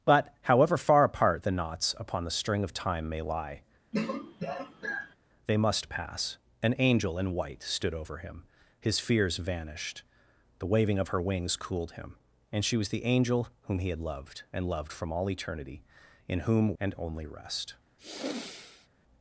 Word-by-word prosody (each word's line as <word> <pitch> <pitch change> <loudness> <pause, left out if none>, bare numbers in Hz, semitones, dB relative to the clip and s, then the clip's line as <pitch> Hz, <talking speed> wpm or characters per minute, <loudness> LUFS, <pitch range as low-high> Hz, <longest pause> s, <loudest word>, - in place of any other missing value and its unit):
But 145 -2 +7
however 145 +7 +7
far 145 +1 +8
apart - - +3
the 105 - +1
knots 80 -2 0
upon 95 -2 -4
the 85 - -5
string 100 +4 +1
of 95 - -5
time 80 -4 -2
may 80 0 -4
lie, 75 -2 -5 1.9
they 110 -1 +3
must 110 -1 +3
pass: - - -3 0.2
an 115 +3 +3
angel 120 -9 +4
in 95 -1 -1
white 75 -7 -5
stood - - -1
over 80 -1 -8
him, - - -13 0.3
his 105 -7 +2
fears 105 -8 +3
vanished, 85 -4 -6 0.6
the 95 - -5
waving 105 0 +4
of 95 - 0
her 95 - +1
wings 90 -1 0
cooled 85 -3 -5
him, - - -14 0.4
and 105 -1 0
she 115 +3 +3
was 105 -3 0
the 110 +3 -4
angel 120 -1 +3
whom 95 -3 -2
he 95 0 -2
had 80 -2 -4
loved 80 -4 -8
and 90 0 -3
loved 80 -4 -4
from 80 - -6
all 90 +4 -1
eternity, 80 -8 -7 0.4
in 90 - -2
whom 110 0 +3
and 95 -2 -2
only 80 -2 -7
rest. - - -6
95 Hz, 160 wpm, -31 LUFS, 80-110 Hz, 1.9 s, far